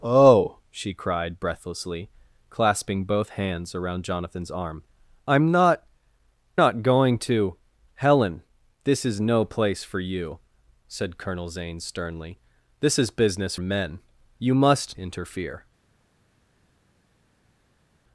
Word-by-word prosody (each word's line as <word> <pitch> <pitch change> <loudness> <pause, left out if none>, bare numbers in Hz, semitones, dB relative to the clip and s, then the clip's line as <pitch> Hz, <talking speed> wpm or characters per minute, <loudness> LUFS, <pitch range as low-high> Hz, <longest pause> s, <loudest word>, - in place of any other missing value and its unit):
"Oh!" 130 +3 +8
she - - -7
cried 85 0 -4
breathlessly, 85 +2 -7 0.4
clasping 105 -3 +1
both 105 +2 -1
hands 90 -2 -6
around 90 0 -5
Jonathan's 90 -1 -6
arm. 80 -4 -8 0.4
"I'm 145 +3 +5
not 175 -1 +5 0.7
not 115 - +4
going 130 0 +4
to" 105 -7 0 0.4
"Helen, 130 - +4 0.4
this 140 -1 +1
is 110 -4 -2
no 110 0 +3
place 100 -5 -1
for 100 - -6
you," 90 -4 -6 0.5
said 90 -3 -7
Colonel 90 -3 -7
Zane 85 -1 -9
sternly. 85 0 -9 0.4
"This 150 0 +3
is 125 -8 +2
business 100 -4 0
men. 95 -1 -4 0.4
You 130 +2 +2
must 140 0 +4
interfere." 90 -1 -9
95 Hz, 110 wpm, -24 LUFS, 90-120 Hz, 0.7 s, Oh